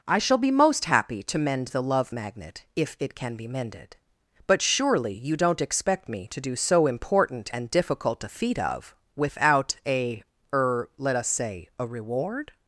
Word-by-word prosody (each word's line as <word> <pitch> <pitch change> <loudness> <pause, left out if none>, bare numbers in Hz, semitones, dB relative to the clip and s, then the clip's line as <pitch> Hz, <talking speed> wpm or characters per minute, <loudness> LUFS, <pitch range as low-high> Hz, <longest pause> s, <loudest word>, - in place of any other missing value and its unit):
"I - - +4
shall 260 +5 +4
be 270 +1 +2
most 295 +2 +6
happy 110 -5 +2
to 135 - -3
mend 135 -4 -1
the 130 -2 -2
Love 130 -2 0
Magnet 110 -4 -11
if 155 -4 -1
it 140 - -5
can 120 -2 -7
be 115 +1 -11
mended. 120 -6 -9 0.5
But 195 -1 +5
surely 265 - +3
you 135 +10 -4
don't 175 -1 +2
expect 190 +6 0
me 105 -4 -8
to 145 - -8
do 130 -2 -5
so 165 +5 +4
important 125 - 0
and 120 -1 -7
difficult 145 -9 0
a - - -8
feat 240 +2 -3
of - - -4 0.2
without 145 -1 +3
a 125 -4 -2 0.3
er 125 -3 +1
let 135 -2 0
us 120 -2 -1
say 100 -9 -2
a 125 - -3
reward?" 125 - -5
135 Hz, 180 wpm, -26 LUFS, 120-170 Hz, 0.5 s, most